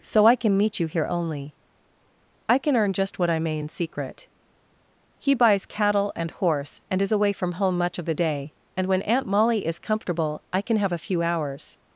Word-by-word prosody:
So 215 -1 +4
I 235 +2 +9
can 215 -5 +1
meet 210 0 +1
you 170 - +1
here 160 0 -1
only. 155 -4 -4 0.9
I 245 - +7
can 275 0 +1
earn 210 -4 +2
just 195 0 -1
what 175 -1 +2
I 165 -1 +1
may 160 -1 -2
in 150 0 -6
secret. 165 +1 -6 0.9
He 275 0 +2
buys 225 -6 +4
cattle 205 -1 +1
and 165 -1 -4
horse 155 -7 -1
and 185 +1 0
is 195 - 0
away 205 -1 +3
from 180 -2 -3
home 185 0 0
much 175 0 -1
of 175 - -6
the 160 - -1
day, 150 -3 -2 0.2
and 185 0 -1
when 190 0 +1
Aunt 250 +5 +1
Molly 215 +2 +2
is 165 +1 -2
comfortable 170 -8 -2
I 185 - +1
can 225 +2 0
have 200 -3 0
a 175 - 0
few 170 +1 -2
hours." 160 -5 -2
185 Hz, 210 wpm, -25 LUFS, 165-205 Hz, 0.9 s, I